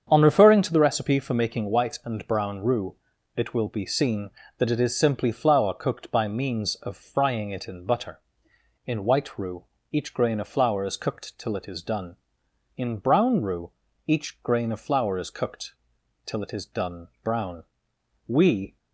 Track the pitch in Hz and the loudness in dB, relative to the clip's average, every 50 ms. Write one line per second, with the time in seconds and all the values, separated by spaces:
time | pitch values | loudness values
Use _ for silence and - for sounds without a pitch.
0 | _ - 156 151 151 151 - - 208 214 214 208 180 - 165 160 151 143 - - | _ 4 4 6 6 6 8 10 8 10 10 6 4 2 4 4 4 4 2 -2
1 | - - 139 135 - - 131 117 117 113 - 113 107 101 107 120 123 117 - - | 0 0 0 0 0 0 0 0 0 0 -2 -4 -4 0 0 0 0 0 -6 -10
2 | _ 123 113 104 - - 113 107 104 101 101 98 98 120 127 110 95 90 - _ | _ -8 -8 -8 -4 -2 -2 0 0 -2 -6 -2 0 0 0 0 -2 -6 -10 _
3 | _ _ _ _ _ _ _ - 117 - - 120 110 95 - 110 95 - - - | _ _ _ _ _ _ _ -6 -6 -2 -2 -2 -2 -2 -4 -6 -6 -4 -2 0
4 | 151 127 110 104 104 98 _ - - - _ _ 127 113 120 113 123 117 - - | 0 0 0 -4 -6 -10 _ -20 -20 -20 _ _ 0 0 2 0 0 0 2 2
5 | - 147 135 - - 120 113 - - 151 147 135 110 98 92 - - - - - | 0 0 2 0 -2 -2 -2 0 2 4 4 4 2 0 -2 -2 -4 -4 -4 -4
6 | - - - 117 110 104 104 117 139 135 120 110 104 95 - _ - 104 101 - | -10 -4 -2 -2 -2 -2 -4 -4 -4 -4 -4 -4 -4 -6 -8 _ -10 -10 -10 -12
7 | - - _ 143 139 135 123 110 104 101 98 92 - - 95 90 87 101 120 - | -20 -4 _ 0 0 0 0 -4 -6 -6 -8 -10 -10 -12 -14 -10 -2 -2 -2 -2
8 | - - 80 _ _ _ _ _ _ _ _ _ _ _ _ _ _ - 120 107 | -2 -14 -16 _ _ _ _ _ _ _ _ _ _ _ _ _ _ -6 -6 -4
9 | 98 107 131 143 143 - - - 98 90 90 87 _ _ _ _ _ _ - 151 | 2 2 2 2 0 -6 -10 -8 -6 -6 -8 -10 _ _ _ _ _ _ -6 -6
10 | 143 - _ - 120 117 110 107 104 - - 139 127 117 104 98 98 98 - - | -6 -4 _ 0 0 0 0 -4 -6 -4 0 0 2 2 2 -2 -2 -4 -6 -4
11 | - - - - - - _ - - 107 104 95 - 104 92 82 - - 110 101 | -6 -6 -6 -6 -20 -20 _ -10 -8 -6 -6 -6 -8 -10 -12 -10 -6 -4 -4 -4
12 | 92 87 85 _ _ _ _ _ _ _ _ _ _ _ _ - 127 120 113 101 | -6 -10 -16 _ _ _ _ _ _ _ _ _ _ _ _ -6 -4 -4 -4 -2
13 | _ 131 143 190 226 262 247 175 110 98 90 85 85 - _ _ _ _ _ _ | _ 4 4 4 4 2 2 0 0 0 -2 -4 -6 -12 _ _ _ _ _ _
14 | _ - 156 156 - - - _ _ - 120 117 120 113 110 104 - - 143 135 | _ 0 0 0 -2 -10 -16 _ _ 0 0 0 0 -2 -4 -6 -4 -2 0 0
15 | 120 101 95 92 85 - _ - 131 - - _ - - _ _ _ _ _ _ | 0 0 -2 -2 -4 -8 _ -6 -6 -6 -6 _ -16 -18 _ _ _ _ _ _
16 | _ _ _ _ _ - - 107 101 - - 104 - _ _ 110 92 90 87 85 | _ _ _ _ _ -8 -6 -6 -6 -6 -8 -10 -10 _ _ -6 -6 -6 -6 -12
17 | 85 - _ _ _ 110 113 117 104 92 87 82 - _ _ _ _ _ _ _ | -16 -20 _ _ _ -2 -2 -2 -4 -6 -10 -12 -16 _ _ _ _ _ _ _
18 | _ _ _ _ _ - 117 143 185 180 120 95 98 - _ _ _ _ | _ _ _ _ _ -2 2 4 4 4 4 0 -4 -8 _ _ _ _